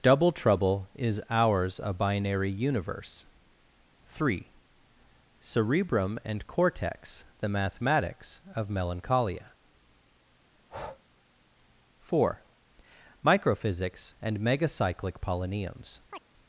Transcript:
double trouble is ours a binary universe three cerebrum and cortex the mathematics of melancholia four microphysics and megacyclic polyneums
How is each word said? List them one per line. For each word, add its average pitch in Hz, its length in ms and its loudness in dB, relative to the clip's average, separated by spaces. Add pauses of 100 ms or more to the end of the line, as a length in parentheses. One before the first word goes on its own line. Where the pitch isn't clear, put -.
double 143 280 6
trouble 98 640 2
is 107 340 -2
ours 107 540 2
a 104 100 -2
binary 98 560 0
universe 101 760 -4 (760)
three - 440 -2 (920)
cerebrum 117 880 0
and 107 220 -6
cortex - 800 -2 (140)
the 107 100 -2
mathematics 101 920 -2 (140)
of 104 160 -4
melancholia 95 800 -2 (2500)
four - 400 2 (880)
microphysics 107 960 0
and 107 180 -2
megacyclic 113 840 0
polyneums 92 760 -6 (480)